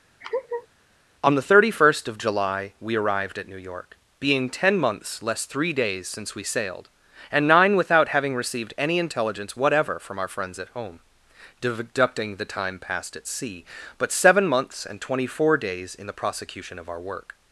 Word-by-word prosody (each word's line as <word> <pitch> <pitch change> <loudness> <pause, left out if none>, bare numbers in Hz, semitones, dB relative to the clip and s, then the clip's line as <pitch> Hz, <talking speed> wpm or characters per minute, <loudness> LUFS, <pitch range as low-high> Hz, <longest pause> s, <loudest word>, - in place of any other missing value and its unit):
On 140 0 +6
the 135 - +1
thirty 205 - +7
first 150 -4 +5
of 120 -3 -7
July 100 -1 -3
we 110 +3 -5
arrived 100 -3 -1
at - - -9
New 95 - -15
York, 90 -1 -14 0.2
being 135 -2 +2
ten 190 +9 +2
months 110 - -3
less 115 +1 -3
three 155 +5 -2
days 95 - -2
since 105 -2 -8
we - - -9
sailed, - - -4 0.4
and 145 +1 +3
nine 180 +5 +8
without 170 -4 +4
having 140 -2 0
received 120 -2 -4
any 165 +5 +1
intelligence 110 - -4
whatever 145 +3 +2
from 100 -1 -11
our 95 - -3
friends 95 -2 -8
at 90 - -9
home; 105 -9 -12 0.6
deducting 120 -2 -1
the - - -6
time 95 -1 -6
passed - - -7
at - - -14
sea, 85 -3 -7 0.3
but - - -2
seven 190 +2 +7
months 130 -5 -2
and 100 -1 -13
twenty 130 -1 -3
four 155 +5 +2
days 90 -9 -7
in - - -16
the - - -11
prosecution - - -7
of - - -16
our 85 -1 -9
work. 95 +3 -11
120 Hz, 180 wpm, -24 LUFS, 100-145 Hz, 0.6 s, nine